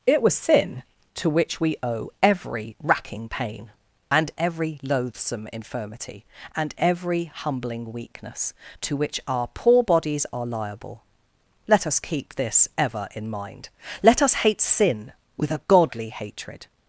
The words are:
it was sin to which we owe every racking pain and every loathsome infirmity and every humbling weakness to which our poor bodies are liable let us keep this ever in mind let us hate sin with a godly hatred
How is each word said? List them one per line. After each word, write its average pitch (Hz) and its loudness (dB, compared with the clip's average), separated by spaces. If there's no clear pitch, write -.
it 269 4
was 208 4
sin - 2
to - 0
which 156 0
we 160 0
owe 117 -4
every 120 0
racking 165 -2
pain 113 -8
and 147 2
every 165 -2
loathsome 123 -4
infirmity 110 -10
and 156 -4
every 175 0
humbling 120 -4
weakness - -10
to 147 -2
which 143 -2
our 127 0
poor 240 4
bodies 160 2
are 123 -6
liable 107 -8
let 208 4
us 151 -2
keep - -6
this - 0
ever 117 -2
in 110 -8
mind 101 -10
let 233 6
us 277 4
hate - 2
sin 127 0
with 151 -2
a 147 -4
godly 139 6
hatred - -12